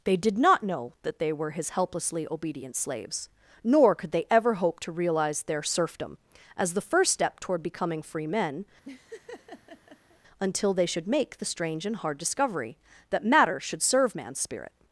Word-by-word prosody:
They 190 Hz, -3 st, +3 dB
did 215 Hz, +3 st, 0 dB
not 350 Hz, 0 st, +6 dB
know 170 Hz, -, -5 dB
that -, -, -6 dB
they 155 Hz, -1 st, 0 dB
were 155 Hz, 0 st, -4 dB
his 160 Hz, -2 st, -5 dB
helplessly 170 Hz, -3 st, -2 dB
obedient 150 Hz, -6 st, -8 dB
slaves, -, -, -4 dB, 0.3 s
nor 275 Hz, +6 st, +7 dB
could 190 Hz, -, -11 dB
they 170 Hz, -2 st, 0 dB
ever 230 Hz, +1 st, +5 dB
hope 175 Hz, -5 st, -1 dB
to 175 Hz, -, -7 dB
realize 160 Hz, -3 st, 0 dB
their 155 Hz, -3 st, -4 dB
serfdom 170 Hz, +1 st, -2 dB, 0.4 s
(as 190 Hz, -4 st, 0 dB
the 205 Hz, +1 st, -4 dB
first 360 Hz, +2 st, +5 dB
step -, -, 0 dB
toward 180 Hz, -3 st, -4 dB
becoming 170 Hz, -2 st, -4 dB
free 155 Hz, 0 st, -7 dB
men) 185 Hz, -3 st, -2 dB, 1.8 s
until 195 Hz, +1 st, +1 dB
they 180 Hz, -2 st, +2 dB
should 170 Hz, +1 st, -3 dB
make 275 Hz, +2 st, 0 dB
the 215 Hz, -, -9 dB
strange 165 Hz, -3 st, -4 dB
and 220 Hz, +2 st, -3 dB
hard 155 Hz, -6 st, -5 dB
discovery 265 Hz, -, -2 dB, 0.3 s
that -, -, -1 dB
matter 295 Hz, -1 st, +6 dB
should 165 Hz, -2 st, -6 dB
serve 260 Hz, -2 st, +4 dB
man's -, -, -9 dB
spirit. -, -, -5 dB
175 Hz, 175 wpm, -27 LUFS, 160-215 Hz, 1.8 s, nor